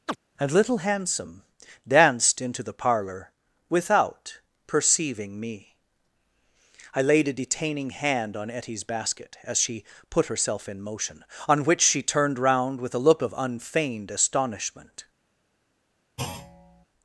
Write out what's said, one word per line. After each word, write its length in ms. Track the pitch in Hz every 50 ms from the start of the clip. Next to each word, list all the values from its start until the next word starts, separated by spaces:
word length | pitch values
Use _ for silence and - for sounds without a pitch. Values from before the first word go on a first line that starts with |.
| _ - - _ _ _ _ -
And 140 | 143 135
Little 260 | 147 190 214 - 254 202
Handsome 640 | 151 202 202 196 190 175 - - 92 78 85 95 _ _ _ _ - - - _ _ 113
danced 540 | 127 151 165 151 127 117 - - - -
into 200 | 127 127 120 -
the 120 | 113 107 -
parlor, 560 | - - 123 117 107 101 95 92 95 95 - _ _ _ _ _ _ _ _
without 720 | 165 175 - - 214 190 120 - - _ _ - - - _ _ _ _ _
perceiving 760 | - - 151 - - - - 165 143 120 104 104 98 101 104
me. 280 | 110 117 110 101 - _ _ _ _ _ _ _ _ _ _ _ _ _ _ _ _ _ _ _ _ _ _ - - - -
I 60 | 135
laid 280 | 135 143 151 156 147 139
a 60 | 131
detaining 560 | 131 127 _ - - 160 156 147 147 139 131
hand 460 | 113 - 143 147 139 123 110 107 98
on 140 | 107 104 113
Etty's 340 | 117 127 - - 113 101 -
basket 540 | - 113 110 104 - - - - _ - - -
as 140 | - 120 -
she 260 | - - 117 107 - - - - _ _
put 160 | - 165 151
herself 420 | - 113 - - 127 107 101 - -
in 140 | 101 98
motion, 420 | 101 104 107 104 - - 80 - - _ - - - -
on 160 | 147 147 139
which 160 | 147 175 -
she 220 | - - - 143
turned 360 | 127 - - 151 143 143 139 127
round 440 | 127 131 131 127 127 131 135 123
with 120 | 123 123 -
a 60 | 123
look 220 | 127 156 160 -
of 120 | 135 113 - -
unfeigned 720 | 135 127 120 117 - - - 160 156 135 117 107 101 95
astonishment. 960 | 104 98 - - - 139 135 127 104 92 - - _ - - _ _ - - _ _ _ _ _ _ _ _ _ _ _ _ _ _ _ _ _ _ _ _ _ _ - - - - - - - - - - _ _ _ _ _ _ _